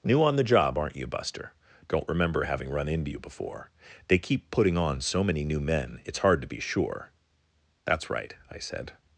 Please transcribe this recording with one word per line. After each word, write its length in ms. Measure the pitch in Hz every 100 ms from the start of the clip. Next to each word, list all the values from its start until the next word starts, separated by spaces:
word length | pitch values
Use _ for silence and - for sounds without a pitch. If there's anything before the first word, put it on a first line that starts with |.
"New 200 | - 139
on 120 | 151
the 80 | 143
job, 360 | 113 113 71 67
aren't 160 | 76
you, 100 | 67
Buster? 480 | 64 - - - - _ _ - -
Don't 200 | 80 -
remember 380 | 82 85 78
having 260 | 71 67 65
run 160 | 71 73
into 240 | 82 71
you 100 | -
before. 500 | - - 50 - - _ - - -
They 100 | 92
keep 320 | - 135 _
putting 280 | - 98 85
on 240 | 82 67
so 240 | - 90
many 180 | 98 78
new 160 | 73 76
men 420 | 71 80 64 62
it's 140 | - -
hard 220 | 98 82
to 60 | -
be 140 | -
sure." 500 | - 101 71 - - _ _ _ _ _ _ _
"That's 240 | - 80 -
right," 240 | - - - _
I 100 | -
said. 340 | - - - - _